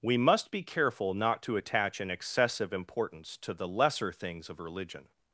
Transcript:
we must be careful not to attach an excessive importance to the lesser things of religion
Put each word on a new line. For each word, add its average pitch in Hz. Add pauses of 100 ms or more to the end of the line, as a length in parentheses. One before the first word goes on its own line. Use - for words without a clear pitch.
we 120
must 156
be 196
careful 113
not 107
to 113
attach 101
an 95
excessive 104
importance 92
to -
the 87
lesser 107
things 85
of 87
religion 85 (260)